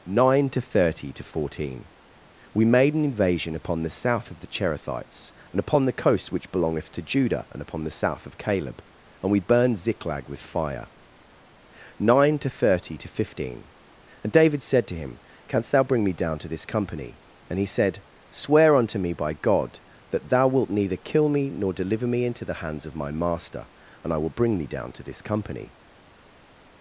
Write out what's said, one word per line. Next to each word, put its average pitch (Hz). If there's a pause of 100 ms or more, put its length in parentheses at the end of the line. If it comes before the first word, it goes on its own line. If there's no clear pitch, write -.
Nine 131
to 127
thirty 82
to -
fourteen 71 (680)
We 110
made 131
an 151
invasion 92
upon 82
the 80
south 117
of -
the -
Cherethites, - (200)
and 92
upon 139
the 127
coast -
which -
belongeth 80
to -
Judah, 98
and 71
upon 80
the 78
south 76
of -
Caleb; 87 (380)
and 98
we 101
burned 120
Ziklag 85
with 69
fire. 69 (1120)
Nine 139
to 139
thirty 92
to 82
fifteen 64 (540)
And 107
David 156
said 123
to 90
him, 65 (260)
Canst -
thou 135
bring 127
me 95
down 82
to 76
this 76
company? 82 (280)
And 87
he 101
said, 101 (300)
Swear 151
unto 120
me 90
by 78
God, 80 (280)
that -
thou 127
wilt 131
neither 98
kill 151
me, 143
nor 95
deliver 104
me 120
into 120
the 87
hands 78
of 76
my 73
master, 80 (360)
and 82
I 82
will 78
bring 117
thee 73
down 62
to -
this -
company. 80 (1040)